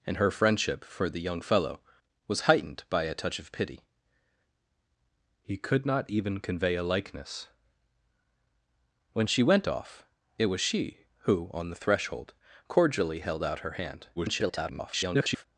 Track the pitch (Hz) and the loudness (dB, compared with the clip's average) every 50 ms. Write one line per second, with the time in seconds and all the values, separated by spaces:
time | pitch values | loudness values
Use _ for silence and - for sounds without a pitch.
0 | _ - 87 - 101 98 - - 110 107 110 104 - - 71 71 - - - - | _ -4 0 2 2 2 2 4 4 4 4 4 0 -2 -4 -6 -8 -20 -4 -2
1 | 98 85 - 87 85 90 87 82 - - 113 98 82 67 71 - _ _ _ _ | -2 -2 -2 -4 -4 -4 -4 -4 0 2 2 2 2 0 -6 -10 _ _ _ _
2 | _ _ _ _ _ - 104 - - - 160 151 - 78 67 - - _ - 85 | _ _ _ _ _ -4 -4 0 6 6 6 6 4 -6 -12 -14 -6 _ 0 0
3 | 80 80 76 - - 90 - - 78 - - - 101 - 60 - _ _ _ _ | 0 0 -4 -2 -4 -4 -4 -4 -10 -12 -4 -4 -4 -4 -4 -16 _ _ _ _
4 | _ _ _ _ _ _ _ _ _ _ _ _ _ _ _ _ _ _ _ _ | _ _ _ _ _ _ _ _ _ _ _ _ _ _ _ _ _ _ _ _
5 | _ _ _ _ _ _ _ _ _ - 101 - - - 139 131 135 139 135 139 | _ _ _ _ _ _ _ _ _ -8 -6 -6 0 0 0 2 2 0 0 0
6 | - - 101 107 98 101 98 95 - - 95 85 92 90 87 87 87 87 92 98 | -2 0 0 0 0 0 -2 -2 -2 -4 -2 0 2 2 2 2 2 2 0 0
7 | 98 - - - - - - - - - _ _ _ _ _ _ _ _ _ _ | 0 -4 -12 -12 -12 -12 -12 -14 -14 -16 _ _ _ _ _ _ _ _ _ _
8 | _ _ _ _ _ _ _ _ _ _ _ _ _ _ _ _ _ _ _ _ | _ _ _ _ _ _ _ _ _ _ _ _ _ _ _ _ _ _ _ _
9 | _ _ _ 113 110 107 - - 120 143 190 202 - - 65 62 - - - - | _ _ _ 0 0 2 4 4 6 6 6 4 4 0 -4 -4 -6 -10 -18 -20
10 | - _ _ _ _ _ _ - 113 101 190 185 - - - 202 107 - - - | -20 _ _ _ _ _ _ 0 0 2 2 0 0 0 0 -2 -2 -4 -8 -16
11 | _ _ _ _ - - 104 85 85 87 - 85 85 87 85 - - - 101 98 | _ _ _ _ 2 2 2 2 2 -6 -6 -6 -6 -6 -8 -4 2 2 2 2
12 | - - - 60 62 - _ _ _ - - - _ _ - 175 175 151 131 - | 2 -6 -8 -10 -10 -14 _ _ _ -20 -20 -20 _ _ 4 4 4 4 2 0
13 | 90 80 80 82 78 85 80 80 80 76 78 - - 80 - - 90 - - - | 0 0 -2 -4 -4 -4 -2 -2 -2 -2 -4 -4 -6 -8 -6 -6 -8 -8 -10 -14
14 | - - _ 85 85 - - - 104 92 - - 80 76 65 76 69 - - - | -18 -10 _ -4 -4 -2 0 0 -2 -2 -2 -4 -6 -6 -6 -8 -10 -6 -4 -2
15 | 92 90 87 139 - - - - - _ _ | -2 2 2 0 0 0 -4 -6 -10 _ _